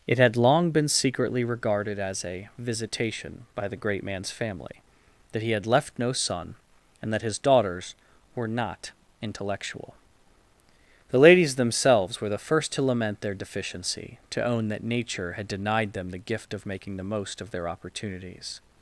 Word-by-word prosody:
It 120 - +2
had 125 -3 +6
long 150 +8 +6
been 155 -1 +3
secretly 130 -3 +2
regarded 105 -3 -2
as 95 -1 -4
a 90 +3 -9
"visitation" 115 +1 -5
by 100 - -5
the - - -9
great 100 -4 -3
man's 95 0 -6
family 110 -8 -8 0.5
that 115 - -4
he 115 +1 -1
had 105 -1 -1
left 125 +5 +2
no 120 0 0
son 130 - -2 0.5
and 110 - -5
that 110 +1 -1
his 105 -3 -3
daughters 105 -10 +3 0.4
were 120 -3 -4
not 115 0 -5 0.3
"intellectual." 100 -2 -7 1.1
The 125 - +2
ladies 160 -1 +10
themselves 120 -1 +3
were 105 - -3
the 105 - -2
first 155 +4 0
to 145 - -1
lament 115 -5 0
their 105 -2 -4
deficiency, 90 -1 -6
to - - -2
own 115 -2 0
that 105 0 -5
nature 115 -6 -3
had 105 +1 -9
denied 105 +1 -1
them 90 -1 -7
the 95 - -10
gift 110 +2 -6
of 105 - -10
making 95 0 -9
the 95 - -8
most 100 -1 -6
of 90 - -13
their 85 -1 -6
opportunities. 90 +1 -9
110 Hz, 170 wpm, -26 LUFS, 100-120 Hz, 1.1 s, ladies